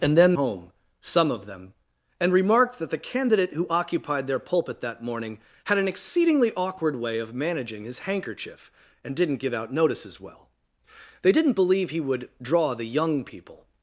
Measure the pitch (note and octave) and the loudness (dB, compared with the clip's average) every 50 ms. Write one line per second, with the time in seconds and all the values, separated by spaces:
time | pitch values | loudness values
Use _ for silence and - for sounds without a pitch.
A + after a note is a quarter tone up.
0 | D#3 D3 D3+ D#3+ F3+ F3+ F3+ D3+ C#3+ A#2+ G2+ F#2 F2 F2 _ _ _ _ _ _ | 2 6 6 8 8 6 6 2 0 -2 -2 -6 -12 -18 _ _ _ _ _ _
1 | - - - E3+ E3 D3+ B2+ G#2 G2 G2+ G2 F#2 F#2+ F#2+ _ _ _ _ _ _ | 0 2 4 4 4 2 0 -4 -6 -12 -14 -14 -16 -20 _ _ _ _ _ _
2 | _ _ _ _ F3 F#3 F3+ F#3+ F#3 G3 A3 A#3+ B3+ A#3+ - - E3 C#3 - C#3+ | _ _ _ _ 0 4 4 4 4 4 4 4 4 2 0 -10 -6 -6 -6 -8
3 | - - - B3+ C4+ B3 G#3+ G3 F#3 F3+ - D3+ F3+ E3+ E3 F3 E3+ - F3 E3 | -6 -6 -4 -2 2 2 2 2 2 -2 -2 -4 -2 0 0 -2 0 -2 -4 -4
4 | - - D3 C#3 C3 B2+ C3+ B2 - - F3+ F3+ - - A#2+ - - A#2+ A2+ - | -2 -2 -4 -2 0 -2 -4 -4 -2 0 0 0 0 -2 -8 -6 -6 -8 -8 -6
5 | A#2 A#2+ A#2+ A2+ A2+ A2 A2 A2 _ _ _ _ _ - G3+ G3+ G3 F#3+ - - | -8 -6 -6 -6 -6 -8 -10 -12 _ _ _ _ _ 0 0 2 2 0 -2 -2
6 | - - - F4 E4+ E4 D#4 C#4+ B3 A3+ - F#3 F3+ F#3 F3+ - D#3+ D#3 C#3+ B2 | 0 0 2 4 4 4 4 4 2 2 0 -4 -6 -6 -4 -2 -2 -2 -2 0
7 | A#2 A#2 A2+ A2+ A2+ A2 A#2 B2+ C#3+ E3+ F3 D3+ B2 A2 A2 G#2 G#2 A#2 B2 - | -4 -2 -2 -2 -4 -4 -6 -4 -4 -2 -4 -4 -6 -8 -10 -10 -10 -10 -10 -8
8 | - F#3+ G3+ G3 D#3+ B2+ G2+ - - - - - - - _ _ _ _ _ _ | -6 -4 -4 -4 -4 -6 -8 -8 -10 -12 -12 -18 -20 -20 _ _ _ _ _ _
9 | _ B2+ C3+ C#3+ F3+ D#3 C#3 A2+ C3+ B2+ A#2 A2+ A2+ A2 C3 D3+ E3 D3 A#2+ - | _ -8 -2 -2 0 -2 -2 -2 -2 -4 -2 -4 -6 -4 0 2 2 2 2 -2
10 | - G2 - - F#2+ F#2 - - _ _ _ _ _ _ _ _ _ _ - - | -6 -10 -12 -14 -14 -16 -18 -20 _ _ _ _ _ _ _ _ _ _ -20 -20
11 | - - - _ - F#3 G3 D#4 E4 D4 G3 F#3+ F#3 F3+ F#3+ G3 F#3 - D3+ E3 | -20 -20 -20 _ 2 4 4 6 4 4 4 2 4 4 4 2 2 -2 -2 -4
12 | D3 C3+ C3 B2 B2 - _ _ B2+ A#2+ D#3+ E3+ D#3+ C#3+ B2 A2+ A#2 A2+ A#2 D3 | -2 -2 -2 -4 -4 -12 _ _ -4 0 2 2 2 0 -2 -4 -6 -2 0 0
13 | D#3+ E3 D3+ C#3 A#2+ - - F2+ E2+ - E2 - _ _ _ _ | 0 2 0 -2 -4 -8 -14 -18 _ -18 -20 -20 _ _ _ _